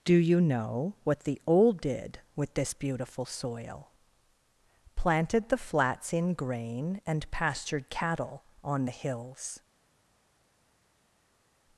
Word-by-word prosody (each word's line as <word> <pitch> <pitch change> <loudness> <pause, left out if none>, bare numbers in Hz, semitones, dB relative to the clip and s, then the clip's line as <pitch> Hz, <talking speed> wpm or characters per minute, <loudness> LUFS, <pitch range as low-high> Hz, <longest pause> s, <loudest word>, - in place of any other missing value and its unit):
"Do 175 - +7
you 175 +1 +7
know 130 - +1
what 145 -2 0
the 145 -4 -2
old 190 +5 +7
did 145 -5 -5
with 145 -2 -3
this 140 -4 0
beautiful 130 -2 -5
soil? 120 -2 -8 1.0
Planted 175 +6 +2
the 265 -2 +3
flats 140 - +1
in 175 +1 +1
grain 130 - -4
and 155 -2 -2
pastured 150 -3 -2
cattle 165 -4 -3 0.2
on 140 -2 -1
the 125 -1 -3
hills. 130 -2 -7
145 Hz, 110 wpm, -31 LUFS, 130-170 Hz, 1.0 s, Do